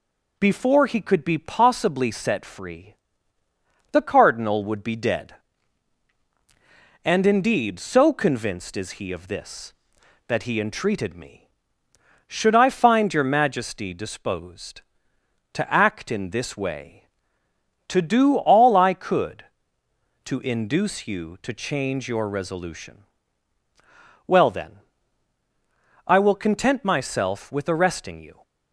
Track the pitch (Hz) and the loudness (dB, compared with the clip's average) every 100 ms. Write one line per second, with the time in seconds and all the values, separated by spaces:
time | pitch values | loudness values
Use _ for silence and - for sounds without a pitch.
0 | _ _ _ _ 202 190 254 285 277 226 | _ _ _ _ 0 0 2 2 2 -2
1 | - 190 175 160 - - 247 240 202 131 | -2 -2 0 -6 -6 2 4 4 -4 -2
2 | 123 - - 101 - - 92 85 95 _ | -4 -4 -4 -4 -6 -14 -14 -14 -18 _
3 | _ _ _ _ _ _ _ _ _ 294 | _ _ _ _ _ _ _ _ _ -2
4 | 294 277 196 117 110 104 101 107 113 113 | 4 6 6 4 -2 -2 -2 -4 -4 -2
5 | 110 85 - - _ _ _ _ _ _ | -2 -2 -6 -20 _ _ _ _ _ _
6 | _ _ _ _ _ _ _ _ _ _ | _ _ _ _ _ _ _ _ _ _
7 | - 180 196 202 185 208 107 92 - 247 | 0 2 2 2 2 0 -2 -8 0 4
8 | 311 269 185 123 107 90 - 104 92 - | 4 4 0 0 -4 -6 -8 -8 -8 -10
9 | 95 87 90 95 - - - _ _ _ | -10 -10 -8 -10 -10 -18 -18 _ _ _
10 | _ _ _ 113 123 110 107 - 196 208 | _ _ _ -4 -2 -4 -4 -4 -4 -2
11 | 104 85 71 - _ _ _ _ _ _ | -6 -10 -20 -20 _ _ _ _ _ _
12 | _ _ _ - 220 226 262 - 240 226 | _ _ _ 0 4 6 4 6 4 6
13 | 208 156 135 147 147 123 113 - 98 87 | 2 0 0 0 0 -2 -10 -10 -10 -8
14 | 107 - 123 90 87 90 - - _ _ | -10 -8 -6 -6 -8 -18 -20 -20 _ _
15 | _ _ _ _ _ - - 160 208 - | _ _ _ _ _ -8 0 2 2 0
16 | - 107 92 113 127 - 95 73 67 - | -8 -8 -4 -6 -6 -6 -6 -6 -14 -20
17 | _ _ _ _ _ _ _ _ - 185 | _ _ _ _ _ _ _ _ -2 -2
18 | 160 233 277 277 - 202 247 196 185 180 | 0 2 4 2 4 6 8 6 4 0
19 | - 165 80 - - _ _ _ _ _ | -4 -4 -4 -8 -20 _ _ _ _ _
20 | _ _ - 131 127 117 104 151 208 - | _ _ -8 -6 -4 -4 -2 -2 -2 -8
21 | - 92 80 90 - 117 - 143 135 135 | -8 -8 -10 -12 -14 -10 -8 -6 -4 -6
22 | 120 113 107 101 90 92 85 - - - | -6 -4 -4 -6 -6 -10 -10 -12 -18 -20
23 | _ _ _ _ _ _ _ _ _ _ | _ _ _ _ _ _ _ _ _ _
24 | - _ - 180 139 95 78 98 _ _ | -20 _ 2 4 4 2 -12 -18 _ _
25 | _ _ _ _ _ _ _ _ _ _ | _ _ _ _ _ _ _ _ _ _
26 | - 190 202 196 214 208 254 269 196 156 | 2 4 4 2 0 0 0 0 -2 -2
27 | - - 95 101 - 139 143 160 180 - | -2 -2 -2 -4 -6 -6 -4 0 0 -2
28 | - 82 78 - _ _ _ | -12 -16 -18 -20 _ _ _